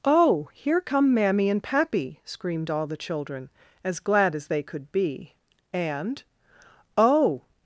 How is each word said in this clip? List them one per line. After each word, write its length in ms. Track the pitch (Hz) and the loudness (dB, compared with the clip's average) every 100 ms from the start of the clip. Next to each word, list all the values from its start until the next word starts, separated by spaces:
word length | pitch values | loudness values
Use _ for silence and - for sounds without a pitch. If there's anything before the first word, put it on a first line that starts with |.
"'Oh, 460 | 269 311 330 165 147 | 2 4 4 2 -2
here 260 | - 277 339 | -8 -2 -2
come 320 | - 277 277 | 0 2 4
mammy 340 | 233 202 202 196 | 4 2 2 2
and 140 | 202 | 0
pappy!' 600 | - 269 320 202 135 156 | 0 -2 0 -2 -4 -12
screamed 460 | - - 180 165 160 | -18 -8 -6 -4 -4
all 160 | 156 151 | -4 -4
the 100 | 156 | -8
children, 540 | - 156 147 135 131 _ _ _ | -6 -6 -6 -10 -12 _ _ _
as 160 | 190 175 | -8 -6
glad 340 | - 208 190 | 0 2 2
as 140 | 151 - | -2 -4
they 160 | 151 | -6
could 280 | 143 156 139 | -4 -12 -6
be; 440 | 190 180 135 - _ _ _ _ | -2 -2 -4 -14 _ _ _ _
and" 520 | 180 165 143 190 277 _ _ _ _ - _ _ - | -6 -4 -4 -6 -10 _ _ _ _ -20 _ _ 2
"Oh! 460 | 233 294 262 131 _ _ | 4 6 2 0 _ _